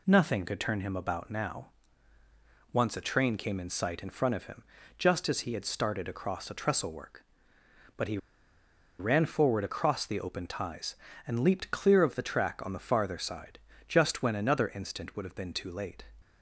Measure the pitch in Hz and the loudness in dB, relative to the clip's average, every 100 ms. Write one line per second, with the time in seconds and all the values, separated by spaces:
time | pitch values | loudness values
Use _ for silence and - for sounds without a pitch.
0 | - 190 156 110 87 98 - 104 98 95 | 8 6 6 0 -2 -2 -2 0 0 -2
1 | 92 85 - 107 104 - 135 _ _ _ | -2 -2 -4 -4 -4 -6 -14 _ _ _
2 | _ - - - _ _ _ 120 117 95 | _ -20 -20 -20 _ _ _ 2 2 0
3 | - 127 131 107 113 98 87 - 92 85 | 0 2 2 0 -2 -4 -4 -4 -4 -4
4 | 98 - 127 98 - - - - - - | -8 0 0 0 -6 -16 -20 -20 -20 2
5 | 180 175 - 139 123 110 - - 110 98 | 2 2 0 -2 -2 -6 -6 -2 -2 0
6 | 90 - 104 90 - 98 - 139 87 78 | -6 -6 -6 -6 -8 -4 -2 -2 -4 -8
7 | - - _ _ _ _ _ - - - | -14 -20 _ _ _ _ _ -20 -20 -6
8 | 110 101 _ _ _ _ _ _ _ - | -2 -2 _ _ _ _ _ _ _ -6
9 | 98 147 160 - 147 110 98 - 156 135 | 2 4 4 4 4 4 0 0 0 0
10 | - 101 90 101 87 - 92 78 - - | -2 -4 -4 -6 -8 -6 -6 -6 -10 -12
11 | - - - 117 147 185 - - 196 196 | -20 -14 -4 2 4 2 -2 2 6 8
12 | 156 - - - 95 - - 95 - 117 | 6 0 -2 0 0 -2 -8 -8 0 0
13 | 98 85 - 85 76 - - - - 165 | 0 -4 -6 -8 -14 -20 -20 -20 2 4
14 | 156 - 123 104 110 147 110 101 95 - | 4 2 0 2 2 2 2 -2 -8 -8
15 | 87 - 92 90 90 - 95 87 98 - | -8 -6 -6 -6 -6 -6 -6 -6 -6 -8
16 | - - - _ | -18 -20 -20 _